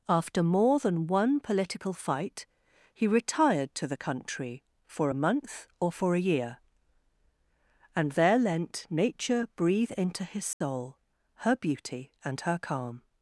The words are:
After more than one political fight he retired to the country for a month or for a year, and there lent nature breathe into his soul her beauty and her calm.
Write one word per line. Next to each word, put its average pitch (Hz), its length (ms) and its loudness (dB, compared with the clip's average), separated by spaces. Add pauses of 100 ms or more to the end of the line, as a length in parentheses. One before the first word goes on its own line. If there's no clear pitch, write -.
After 170 360 2
more 208 360 4
than 170 280 0
one 214 320 2
political 190 540 -4
fight - 520 -6 (480)
he 226 140 0
retired 214 680 2
to 156 120 -4
the 135 100 -4
country 131 640 -6 (220)
for 151 240 0
a 139 60 0
month 165 540 0 (120)
or 175 120 0
for 180 240 0
a 180 40 2
year, 147 400 0 (1400)
and 151 180 0
there 180 260 6
lent 175 500 -2
nature 160 680 0
breathe 190 360 2
into 185 320 -2
his 190 220 -8
soul 131 520 -6 (440)
her 254 140 4
beauty 135 560 -4 (120)
and 135 180 -4
her 170 160 0
calm. 123 440 -6 (200)